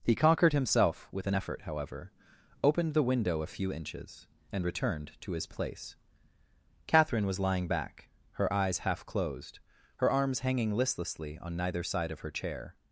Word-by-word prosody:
He 115 Hz, -, +4 dB
conquered 160 Hz, +2 st, +6 dB
himself 135 Hz, -5 st, +3 dB
with 95 Hz, 0 st, -5 dB
an 100 Hz, -, +2 dB
effort, 95 Hz, -, -2 dB
however, 75 Hz, -6 st, -7 dB, 0.5 s
opened 155 Hz, +2 st, +4 dB
the 155 Hz, -2 st, +5 dB
window 110 Hz, -11 st, +1 dB
a 80 Hz, -, -4 dB
few 95 Hz, -1 st, -3 dB
inches, 80 Hz, -3 st, -9 dB, 0.2 s
and 95 Hz, -3 st, -2 dB
returned 75 Hz, -3 st, -2 dB
to 95 Hz, -, -5 dB
his 80 Hz, -, -2 dB
place. -, -, -7 dB, 0.9 s
Catherine 155 Hz, -10 st, +5 dB
was 95 Hz, 0 st, -2 dB
lying 95 Hz, -2 st, +1 dB
back, 85 Hz, -5 st, -4 dB, 0.2 s
her -, -, 0 dB
eyes 95 Hz, -3 st, +1 dB
half -, -, -2 dB
closed, -, -, -4 dB, 0.4 s
her -, -, +4 dB
arms 135 Hz, -2 st, +2 dB
hanging 125 Hz, -4 st, +1 dB
listlessly 85 Hz, -10 st, -2 dB
on 85 Hz, 0 st, -7 dB
neither 90 Hz, 0 st, -2 dB
side -, -, -1 dB
of -, -, -9 dB
her -, -, -7 dB
chair. -, -, -6 dB
95 Hz, 165 wpm, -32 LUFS, 85-130 Hz, 0.9 s, conquered